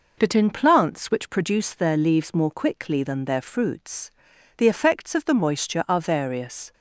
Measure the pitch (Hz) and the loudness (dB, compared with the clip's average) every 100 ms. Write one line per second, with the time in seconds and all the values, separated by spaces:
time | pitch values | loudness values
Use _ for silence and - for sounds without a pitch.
0 | _ _ 208 220 208 - 294 330 165 - | _ _ 2 2 2 2 4 6 4 -2
1 | - 220 - - 165 208 208 - 170 156 | -4 -4 -2 -4 0 -2 -2 -2 0 2
2 | 156 160 156 170 156 - 202 - - 143 | 2 2 2 0 -2 0 -4 -4 -4 -4
3 | 139 135 135 131 - - 214 - - - | -2 -4 -2 -4 -2 -4 -4 -4 -8 -8
4 | - _ _ _ _ - 226 - 311 330 | -8 _ _ _ _ 2 2 4 0 0
5 | - 330 262 262 151 147 - 165 - 180 | -4 -4 2 2 2 0 -4 -4 -2 -2
6 | 165 156 135 123 123 - - _ | 0 -2 -2 -4 -6 -10 -12 _